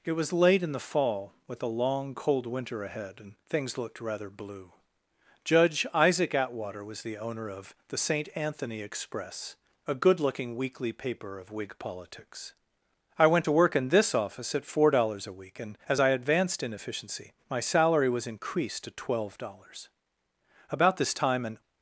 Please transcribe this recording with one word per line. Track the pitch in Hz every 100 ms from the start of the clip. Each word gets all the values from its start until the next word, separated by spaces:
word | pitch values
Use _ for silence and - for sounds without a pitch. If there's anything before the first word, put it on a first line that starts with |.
It | -
was | 160 156
late | 175 180 196
in | 170
the | 135
fall, | - 151 131 104 101 _ -
with | 123
a | 123
long | 113 127 135 139
cold | 127 - 139 120
winter | 127 120 113
ahead | 98 113 98 98
and | 104 - _
things | 160 131 -
looked | 117 -
rather | 113 104 101
blue. | 101 101 98 92 _ _ _ _ _ _ _
Judge | - 165 170 151 -
Isaac | 165 165 175 170
Atwater | 143 127 123 104 101
was | 104 107
the | 117 104
owner | 117 113 110
of | 98 98 - _
"The | 131
Saint | - 151 151
Anthony | - 151 147 123 110
Express," | 107 - - 110 90 - - - _ _
a | -
good | 131 185 170
looking | 143 - 123
weekly | 120 131 - 123
paper | 110 131 113 104 95
of | 92
Whig | 107 101 -
politics. | 113 90 87 - - - - _ _ _ _ _ _ -
I | 160
went | 170
to | 160
work | 151 175 143
in | 131
this | 175 214 123
office | 101 - 120 139
at |
four | - - 151
dollars | 135 110 104 101
a |
week | 92 95 -
and | 107 107 -
as | 143
I | 135
advanced | 131 123 165 185 -
in | 123
efficiency, | 104 - - 104 - - _ _
my | 127
salary | - 170 160 160 131
was | 120 117
increased | 110 - 180 117 -
to | -
twelve | - - 117 104 -
dollars. | 113 98 - - - _ _ _ _ _ _ _ _
About | 139 180 185
this | 143
time | - 139 127
an | 117 110 _ _